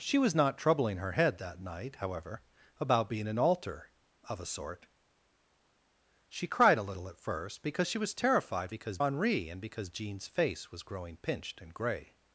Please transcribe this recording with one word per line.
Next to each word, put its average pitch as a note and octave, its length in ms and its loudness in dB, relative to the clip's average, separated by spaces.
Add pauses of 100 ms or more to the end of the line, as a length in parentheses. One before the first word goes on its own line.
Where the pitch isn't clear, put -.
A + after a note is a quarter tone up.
She - 160 2
was B3+ 160 6
not D3 240 4
troubling C3 400 4
her F#2+ 140 -4
head B2+ 260 4
that F2 240 -6
night, F#2 360 -8
however, F#2 460 -6 (360)
about A#2+ 280 4
being G#2+ 200 -4
an G#2+ 100 -2
altar, B2 540 0 (320)
of - 160 -8
a F2 80 -8
sort. E2 400 -8 (1400)
She - 200 -6
cried F#3+ 320 6
a G#2 40 -4
little F#2 240 -6
at F2+ 120 -14
first, F2 420 -4
because D#3 260 0
she - 120 -4
was G#3 160 -4
terrified C3 560 0
because G#2+ 300 -6
Henri C#3+ 500 0
and F2+ 120 -8
because G#2+ 280 -8
Jean's G2+ 380 -8
face - 420 -2
was F2 140 -14
growing F2 320 -8
pinched - 460 -6
and E2 120 -16
gray. G#2 420 -4 (200)